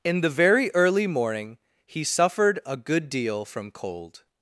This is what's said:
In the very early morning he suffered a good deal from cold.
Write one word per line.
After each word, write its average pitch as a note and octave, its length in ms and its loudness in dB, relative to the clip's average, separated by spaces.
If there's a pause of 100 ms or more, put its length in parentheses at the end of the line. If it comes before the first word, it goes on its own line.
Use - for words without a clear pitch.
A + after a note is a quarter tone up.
In F3 180 0
the E3 100 0
very F#3+ 420 4
early F#3 320 4
morning A2+ 540 -4 (240)
he D#3 200 -8
suffered F#3+ 600 0
a C3+ 120 -6
good D3 340 -4
deal A2 340 -4
from G#2 280 -12
cold. F2 500 -10 (200)